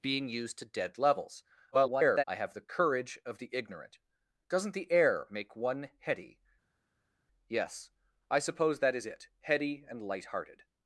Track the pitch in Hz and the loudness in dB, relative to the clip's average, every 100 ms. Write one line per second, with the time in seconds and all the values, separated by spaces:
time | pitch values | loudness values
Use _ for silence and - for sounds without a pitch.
0 | 135 135 135 117 117 - 120 107 90 110 | 0 -2 -2 -4 -6 -8 -8 -4 -4 2
1 | 143 135 80 - _ _ _ 131 135 131 | 2 2 -2 -14 _ _ _ 2 4 4
2 | 147 117 139 185 98 202 - - 170 127 | 4 4 0 -2 -4 -6 -8 0 2 2
3 | 123 - 123 110 123 123 107 85 - - | -4 -10 -12 -12 -6 -6 -6 -14 -16 -20
4 | _ _ _ _ _ 185 202 190 175 175 | _ _ _ _ _ -2 0 -6 2 6
5 | 151 87 - 104 101 110 123 135 143 _ | 6 4 -4 -8 -10 -4 -2 -2 -8 _
6 | - 120 - _ _ _ _ _ _ _ | -4 -4 -6 _ _ _ _ _ _ _
7 | _ _ _ _ _ 113 87 - - _ | _ _ _ _ _ -2 -2 -6 -18 _
8 | _ _ _ 139 151 156 156 147 135 123 | _ _ _ 0 0 0 0 4 2 0
9 | 113 - - _ - 147 147 143 143 117 | -6 -12 -18 _ -2 0 0 -6 -10 -10
10 | 101 98 - 95 78 - _ _ | -6 -6 -4 -6 -6 -16 _ _